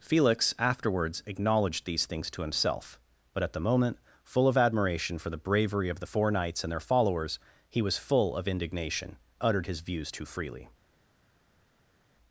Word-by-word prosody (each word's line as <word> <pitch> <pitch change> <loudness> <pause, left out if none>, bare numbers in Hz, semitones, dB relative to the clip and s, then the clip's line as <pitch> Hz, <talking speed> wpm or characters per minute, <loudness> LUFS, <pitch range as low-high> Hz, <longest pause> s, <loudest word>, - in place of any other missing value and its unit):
Felix 135 -8 +4
afterwards 110 -9 0
acknowledged 100 -4 +1
these 85 -1 +1
things 80 -1 -5
to - - -8
himself, 80 -1 -1 0.4
but - - -1
at - - -3
the - - -4
moment, 120 +1 +2 0.2
full 130 +1 +3
of 135 0 +4
admiration 95 -9 +2
for 80 - -6
the 80 - -6
bravery 100 +2 +1
of 90 - -5
the 90 - -8
four 105 +2 +1
knights 90 -4 -1
and 80 - -4
their 85 - -3
followers, 85 - +2 0.3
he 120 - 0
was 100 -4 +1
full - - +2
of - - -5
indignation, 85 -3 -3 0.2
uttered 100 -6 +2
his 85 -4 -5
views 85 -3 -6
too - - -8
freely. - - -8
95 Hz, 165 wpm, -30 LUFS, 85-110 Hz, 0.4 s, Felix